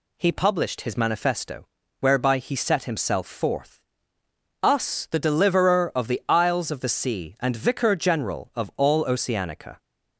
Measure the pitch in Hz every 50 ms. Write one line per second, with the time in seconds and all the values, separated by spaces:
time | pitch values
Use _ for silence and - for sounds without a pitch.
0 | _ _ _ _ - 170 156 - 180 202 196 180 127 - - - - 127 101 120
1 | 113 113 110 - - 139 120 - - - - - - _ _ _ _ _ _ _
2 | - 135 139 131 120 139 135 131 - - 139 - - - 160 139 - - 113 101
3 | - - 107 95 90 - - - - 143 98 76 - - _ _ _ _ _ _
4 | _ _ _ _ _ _ _ _ _ _ _ _ - 220 277 254 - - - -
5 | - _ - 156 135 156 147 151 196 202 170 185 180 185 180 180 175 - - 131
6 | 117 113 123 - _ - 156 170 175 180 175 175 170 - 151 127 - 120 - -
7 | - 131 117 95 85 80 - _ - 127 117 110 117 185 254 - 247 220 196 156
8 | - 180 165 156 127 101 85 65 - _ _ 117 110 92 _ - 139 143 151 160
9 | 156 131 127 123 - - 117 101 92 85 76 _ - - - - _ _ _ _
10 | _ _ _